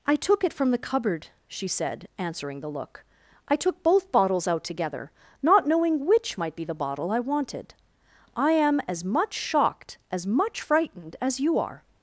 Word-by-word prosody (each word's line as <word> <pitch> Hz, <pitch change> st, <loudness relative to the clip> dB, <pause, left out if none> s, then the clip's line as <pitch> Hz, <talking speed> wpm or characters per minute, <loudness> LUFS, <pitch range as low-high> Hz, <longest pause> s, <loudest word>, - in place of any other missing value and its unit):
"I 290 Hz, -, +4 dB
took 395 Hz, +6 st, +2 dB
it 360 Hz, -, +1 dB
from 270 Hz, -2 st, +1 dB
the 245 Hz, -, +2 dB
cupboard," 230 Hz, -10 st, -2 dB, 0.2 s
she 190 Hz, -, -7 dB
said, 190 Hz, +1 st, -1 dB
answering 160 Hz, -7 st, -6 dB
the 150 Hz, -, -8 dB
look. 145 Hz, -2 st, -10 dB, 0.4 s
"I 285 Hz, -, +4 dB
took 360 Hz, +2 st, -1 dB
both 375 Hz, +3 st, +4 dB
bottles 190 Hz, -3 st, +3 dB
out 170 Hz, -2 st, 0 dB
together, 160 Hz, -4 st, -6 dB, 0.3 s
not 370 Hz, +2 st, +7 dB
knowing 320 Hz, -2 st, +2 dB
which 455 Hz, -, +3 dB
might 165 Hz, -3 st, -4 dB
be 165 Hz, -, -7 dB
the 165 Hz, -, -5 dB
bottle 145 Hz, +4 st, -4 dB
I 230 Hz, -, +1 dB
wanted. 280 Hz, +2 st, -4 dB, 0.6 s
I 305 Hz, +3 st, +3 dB
am 295 Hz, -2 st, +4 dB
as 175 Hz, -1 st, -4 dB
much 305 Hz, -, 0 dB
shocked, -, -, 0 dB
as 185 Hz, 0 st, -4 dB
much 375 Hz, -, 0 dB
frightened, 290 Hz, -, -1 dB
as 260 Hz, +1 st, -1 dB
you 320 Hz, +3 st, +2 dB
are." -, -, -5 dB
250 Hz, 185 wpm, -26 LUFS, -, 0.6 s, not